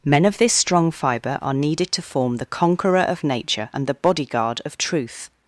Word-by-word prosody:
Men 145 +4 +4
of 205 0 +2
this 235 0 +5
strong 170 -2 +4
fibre 130 -3 -2
are 135 - -3
needed 155 +6 -1
to - - +1
form 125 -7 -2
the - - -7
conqueror 180 +1 +2
of 175 - -3
nature 120 -5 -2
and 135 0 -4
the 140 - -1
bodyguard 120 -9 -1
of 150 - -10
truth." 145 -9 -3
150 Hz, 195 wpm, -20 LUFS, 130-180 Hz, -, this